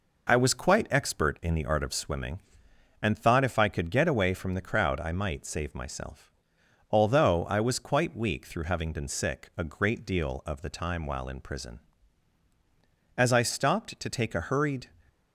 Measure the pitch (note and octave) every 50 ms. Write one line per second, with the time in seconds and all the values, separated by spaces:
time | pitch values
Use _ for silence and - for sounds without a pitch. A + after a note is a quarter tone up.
0 | _ _ _ _ _ - A#2+ B2 B2+ B2+ - - - F3 F#3+ - - - - C#3+
1 | - - - - D#2+ D2 C#2 - - E2 E2 D#2+ D2 A#1+ D#2 D2 C#2 C#2 - -
2 | - - D2 C#2 B1 B1 D#2 F#2 _ _ - - _ - - - _ _ _ _
3 | - G#2+ G#2 - - A#2 A#2+ C3 C3+ A#2+ - - G#2+ G2+ - - F2 E2+ F2+ B2+
4 | E3 F3+ D3 A2 F#2 F2+ F#2 - - F#2+ F#2 F#2 - - - A2 G2 C#2+ C2+ C#2
5 | D#2 E2 E2+ F#2 G#2 G2 D2 C2+ - - - D#2+ D2+ C#2+ - C2 B1+ C#2 - -
6 | - - - - - _ _ _ _ _ _ _ _ _ _ _ _ _ - G#2+
7 | G#2+ G#2 B2 D3 D#3 G#2+ F2 E2+ F#2 - G2 G#2 A2 B2 B2+ - _ - C#3+ C#3+
8 | E3+ - - G#2+ A#2 G#2+ D2+ - - - - E2+ E2 E2 F#2 D#2+ E2 D#2+ D2+ D#2+
9 | C#2+ C#2+ - - - E2+ C2 - - - _ - F2 D2+ - - G2+ G#2 A#2 -
10 | A2+ - F#2+ F2 D#2 C2+ B1+ C2 _ - D2+ - - - - - - F2 F2 E2+
11 | D#2+ C#2+ C#2 C2 B1+ C2 C2 C2+ - - D2 C2 - A#1+ A#1 A1+ _ _ _ _
12 | _ _ _ _ _ _ _ _ _ _ _ _ _ _ _ _ _ _ _ _
13 | _ _ _ - B2+ A#2+ B2 A#2+ A#2+ - - - - C#3 F3 A3 - - - _
14 | - - - - A2+ A2 - F2 E2+ - B2+ C#3 D3+ D3 C#3 B2+ - - - -
15 | _ _ _ _ _ _